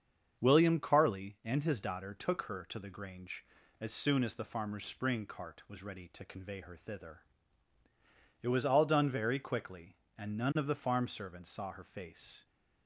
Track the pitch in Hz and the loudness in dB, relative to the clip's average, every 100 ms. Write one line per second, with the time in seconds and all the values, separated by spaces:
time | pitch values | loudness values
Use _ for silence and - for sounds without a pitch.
0 | _ _ _ _ 120 151 165 165 - 147 | _ _ _ _ 6 8 8 2 6 6
1 | 151 98 98 101 113 135 156 120 101 92 | 6 2 -8 -10 -2 0 0 -2 -2 -4
2 | 95 104 - 180 - 95 87 110 98 92 | -6 -4 -2 -2 -4 -8 -6 -4 -4 -4
3 | 98 92 90 - _ - _ _ 113 - | -10 -10 -12 -12 _ -20 _ _ -4 0
4 | 143 139 117 - 107 113 104 104 - - | 4 4 2 -2 -4 -2 -2 -4 -6 -2
5 | 131 120 104 - 85 - - 98 98 92 | 0 0 -4 -8 -10 -12 -14 -12 -10 -10
6 | 87 - 92 98 95 98 90 85 - 107 | -14 -14 -12 -10 -8 -10 -10 -14 -10 -10
7 | 82 78 _ _ _ _ _ _ _ _ | -10 -16 _ _ _ _ _ _ _ _
8 | _ _ _ _ 175 131 139 139 151 151 | _ _ _ _ 0 2 6 6 6 4
9 | 143 123 110 139 - 120 - 90 85 _ | 4 2 0 -2 -2 -4 -4 -14 -16 _
10 | _ - 104 107 127 151 139 143 127 123 | _ -10 -6 -2 0 0 0 -2 2 2
11 | 123 - 98 87 87 - 98 92 90 - | 0 -4 -8 -10 -12 -8 -8 -8 -12 -10
12 | 87 - - - _ _ _ _ | -12 -12 -14 -14 _ _ _ _